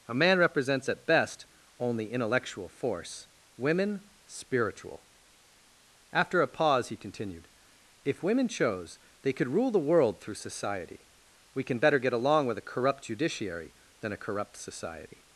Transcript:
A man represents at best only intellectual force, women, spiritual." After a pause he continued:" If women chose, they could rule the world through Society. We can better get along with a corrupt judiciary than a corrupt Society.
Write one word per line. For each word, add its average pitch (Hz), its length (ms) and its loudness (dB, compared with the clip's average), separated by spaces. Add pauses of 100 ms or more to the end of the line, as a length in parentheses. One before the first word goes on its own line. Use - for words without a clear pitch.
A 117 60 -6
man 180 260 4
represents 139 500 2
at - 160 -4
best 143 400 2 (340)
only 113 320 -2
intellectual 117 560 -2
force, - 600 -6 (300)
women, 190 520 -2 (160)
spiritual." - 800 -4 (1080)
After 175 280 4
a 139 60 4
pause 139 420 2
he 110 80 -8
continued:" 95 500 -10 (560)
If 139 200 -2
women 233 240 2
chose, 95 500 -2 (240)
they 135 120 0
could 147 140 -2
rule 220 240 2
the 208 80 4
world 143 420 4
through 104 140 -8
Society. - 720 -8 (460)
We 135 100 -4
can 123 160 -2
better 143 200 6
get 123 140 2
along 135 340 4
with 113 100 -2
a 98 40 -8
corrupt 135 420 -2
judiciary 104 720 -4 (260)
than 110 120 -6
a 98 60 -6
corrupt 101 400 -6
Society. - 680 -12 (100)